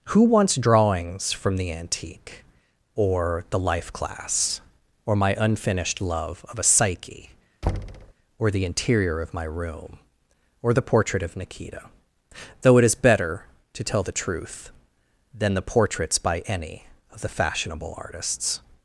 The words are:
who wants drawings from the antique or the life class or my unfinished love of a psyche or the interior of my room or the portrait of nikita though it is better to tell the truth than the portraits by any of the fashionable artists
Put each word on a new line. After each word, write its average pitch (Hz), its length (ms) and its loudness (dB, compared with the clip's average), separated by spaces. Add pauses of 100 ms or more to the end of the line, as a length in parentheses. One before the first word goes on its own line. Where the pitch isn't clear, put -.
who 214 180 6
wants 214 340 6
drawings 104 720 2
from 98 260 -2
the 92 140 -2
antique - 720 -10 (520)
or 87 540 0
the 101 100 0
life 85 340 -2
class - 640 -4 (460)
or 110 100 0
my 98 220 2
unfinished 107 640 -2
love 82 480 -6
of - 100 -10
a 90 40 -4
psyche - 720 0 (1040)
or 107 120 0
the 95 140 -2
interior 90 560 0
of 82 140 -8
my 85 100 -6
room 80 540 -8 (640)
or 120 100 2
the 120 100 4
portrait - 400 2
of 85 120 -8
nikita - 480 -12 (800)
though 127 160 10
it 120 80 10
is 117 100 4
better 98 520 2 (260)
to 117 100 -10
tell 107 220 -2
the 87 80 -6
truth - 580 -8 (680)
than 101 180 0
the 92 80 0
portraits - 560 0
by 85 220 -2
any 87 440 -8 (260)
of - 100 -18
the - 80 -6
fashionable 80 680 -4
artists - 640 -8 (240)